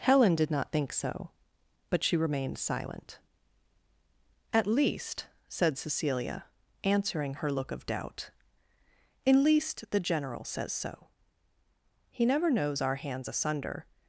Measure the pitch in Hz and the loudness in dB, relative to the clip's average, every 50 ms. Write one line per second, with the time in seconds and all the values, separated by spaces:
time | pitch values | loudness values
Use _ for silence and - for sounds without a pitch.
0 | - - 262 277 247 190 170 151 156 147 156 143 - - - 156 143 - - - | 6 6 6 8 8 6 6 4 2 2 2 -2 -2 0 0 -2 -2 -2 -4 -4
1 | - 131 - - - - _ _ _ _ _ _ _ _ _ _ _ _ - - | -4 -4 -6 -6 -10 -12 _ _ _ _ _ _ _ _ _ _ _ _ -2 0
2 | - - 185 160 160 151 147 139 135 127 - - - - 127 123 - - 50 50 | 0 0 0 2 2 0 0 -2 -2 -4 -6 -6 -4 -4 -4 -4 -4 -6 -8 -10
3 | - - - - _ _ _ _ _ _ _ _ _ _ _ _ _ _ _ _ | -12 -16 -20 -20 _ _ _ _ _ _ _ _ _ _ _ _ _ _ _ _
4 | _ _ _ _ _ _ _ _ _ _ - 220 - 196 220 269 294 165 - - | _ _ _ _ _ _ _ _ _ _ 2 2 2 4 2 2 2 2 0 -2
5 | - - - - - - _ _ _ _ - - 175 165 147 - - 156 - - | -8 -10 -12 -12 -14 -16 _ _ _ _ -2 2 2 2 2 -2 -6 -6 -6 -2
6 | - 147 131 123 123 - - - - _ _ _ _ _ _ _ - 196 202 202 | -2 -2 -2 -2 -4 -4 -6 -8 -12 _ _ _ _ _ _ _ 0 2 2 2
7 | 202 - - 160 147 139 135 - - 147 143 135 131 - 131 127 - - 110 95 | 0 0 -4 -2 -4 -4 -4 -4 -4 -2 -2 -2 -4 -6 -8 -8 -6 -6 -6 -4
8 | - - - - - - _ _ _ _ _ _ _ _ _ _ _ _ _ _ | -6 -8 -10 -12 -14 -14 _ _ _ _ _ _ _ _ _ _ _ _ _ _
9 | _ _ _ _ _ 262 262 269 277 311 311 302 - - - - - _ - 202 | _ _ _ _ _ 4 6 6 6 6 4 4 2 -2 -10 -10 -8 _ -2 -2
10 | 175 - 175 151 143 135 120 - - - - - 117 - - - - - - - | 0 0 -2 -2 -2 -4 -8 -8 -8 -8 -6 -6 -4 -4 -6 -6 -6 -8 -8 -10
11 | - _ _ _ _ _ _ _ _ _ _ _ _ _ _ _ _ _ _ _ | -20 _ _ _ _ _ _ _ _ _ _ _ _ _ _ _ _ _ _ _
12 | _ _ _ - 233 240 269 302 339 339 269 190 147 147 143 143 139 131 135 135 | _ _ _ 0 2 2 2 2 2 2 2 2 2 0 0 0 0 -2 -2 -2
13 | - 143 127 131 131 - 139 - - 151 151 147 - - - - - _ _ _ | -4 -6 -6 -6 -6 -6 -6 -4 -2 -2 -2 -2 -4 -4 -8 -8 -10 _ _ _
14 | _ | _